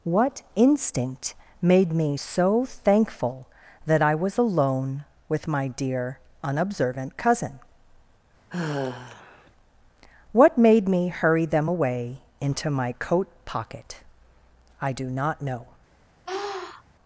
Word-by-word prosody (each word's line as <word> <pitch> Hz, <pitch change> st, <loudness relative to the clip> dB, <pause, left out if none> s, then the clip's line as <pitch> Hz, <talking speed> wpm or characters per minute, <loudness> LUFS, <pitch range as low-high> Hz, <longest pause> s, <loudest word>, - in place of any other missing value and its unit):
What 220 Hz, +11 st, +1 dB
instinct 190 Hz, -, +2 dB, 0.3 s
made 180 Hz, -1 st, +5 dB
me 155 Hz, -3 st, 0 dB
so 190 Hz, -, +1 dB
thankful 200 Hz, -, 0 dB, 0.4 s
that 155 Hz, 0 st, +3 dB
I 150 Hz, 0 st, +4 dB
was 190 Hz, +5 st, -3 dB
alone 140 Hz, -, +1 dB, 0.2 s
with 155 Hz, 0 st, -3 dB
my 140 Hz, -3 st, -1 dB
dear 130 Hz, 0 st, -5 dB, 0.2 s
unobservant 140 Hz, -4 st, -3 dB
cousin? 235 Hz, -, 0 dB, 2.7 s
What 280 Hz, +4 st, +7 dB
made 225 Hz, -3 st, +7 dB
me 180 Hz, -2 st, +2 dB
hurry 165 Hz, -2 st, +2 dB
them 155 Hz, +1 st, +1 dB
away 125 Hz, -6 st, -2 dB, 0.2 s
into 140 Hz, +2 st, -2 dB
my 130 Hz, -4 st, -2 dB
coat 180 Hz, +3 st, 0 dB, 0.2 s
pocket? -, -, -9 dB, 0.8 s
I 135 Hz, -1 st, -1 dB
do 130 Hz, +1 st, -7 dB
not 140 Hz, +5 st, -3 dB
know. 130 Hz, -4 st, -8 dB
155 Hz, 100 wpm, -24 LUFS, 135-190 Hz, 2.7 s, What